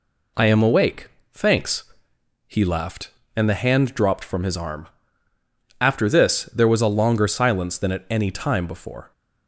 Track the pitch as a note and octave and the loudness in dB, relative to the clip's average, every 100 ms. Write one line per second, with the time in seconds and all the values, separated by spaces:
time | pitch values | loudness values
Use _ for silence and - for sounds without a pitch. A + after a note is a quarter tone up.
0 | _ _ _ - A2+ G#2+ A2 D#3 G3 - | _ _ _ 0 4 4 4 4 2 -2
1 | - _ _ - G#3+ F3+ - - - _ | -20 _ _ -2 0 0 -2 -10 -10 _
2 | _ _ _ _ _ - F#2 E2 E2 - | _ _ _ _ _ -2 0 -2 -6 -12
3 | - _ _ - G#2+ G2 B2+ C3 C3 - | -20 _ _ -2 -2 0 0 2 0 0
4 | G2+ F#2+ - F#2 F#2+ F2 E2 D2+ D#2 _ | 0 0 -4 -4 -4 -6 -8 -10 -14 _
5 | _ _ _ _ _ _ _ _ B2+ - | _ _ _ _ _ _ _ _ -2 0
6 | G#2+ D#3+ G#2+ - - A#2 A2+ A2 A2 G#2+ | 2 4 4 0 -6 0 2 2 0 2
7 | A2+ A2+ G#2 - B2 G2 F2+ - F#2+ F#2 | 0 2 0 0 0 0 -4 -4 -4 -4
8 | - A2+ G2+ - D3 G#2+ F2 F#2 - A#1+ | -4 -2 -2 -4 -4 -4 -4 -10 -14 -16
9 | - _ _ _ | -18 _ _ _